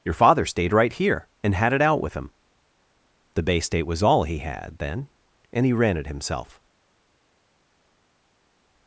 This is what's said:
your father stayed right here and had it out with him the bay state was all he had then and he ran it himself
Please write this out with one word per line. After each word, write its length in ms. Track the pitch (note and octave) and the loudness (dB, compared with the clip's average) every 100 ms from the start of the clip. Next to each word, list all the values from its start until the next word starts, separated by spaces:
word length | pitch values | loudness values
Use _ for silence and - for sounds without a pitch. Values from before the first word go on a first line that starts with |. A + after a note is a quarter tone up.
your 100 | - | -6
father 320 | E2 A#2 D3+ | 4 6 6
stayed 280 | G2+ - F2 | 0 -2 2
right 180 | G#2 A#2 | 2 2
here 360 | - F#3+ E2+ - _ | 0 -2 -2 -8 _
and 100 | G#2 | -2
had 200 | F#2+ A#2 | 0 0
it 80 | C3+ | 2
out 200 | D3+ D#3 | 0 0
with 140 | - | -4
him 160 | - C2 _ _ _ _ _ _ _ _ _ _ | -8 -12 _ _ _ _ _ _ _ _ _ _
the 80 | - | -4
bay 160 | E2 F2 | 0 0
state 280 | - E2+ D#2+ | 0 -2 -2
was 160 | E2 | 2
all 220 | G#2 C#3+ | 4 4
he 140 | D#2 D#2+ | 0 -6
had 380 | D#2+ G#1 G1+ D#2+ | -8 -10 -12 -8
then 300 | D2 F#2 C#3 _ _ _ _ | -6 -6 -10 _ _ _ _
and 140 | A#2+ C3 | 0 2
he 60 | |
ran 260 | A#2 A2+ E2 | 2 2 0
it 80 | D2 | -4
himself 540 | C#2+ - C2+ B1 - _ _ _ _ _ _ _ _ _ _ _ _ _ _ _ _ _ _ _ _ _ _ | -10 -8 -8 -8 -20 _ _ _ _ _ _ _ _ _ _ _ _ _ _ _ _ _ _ _ _ _ _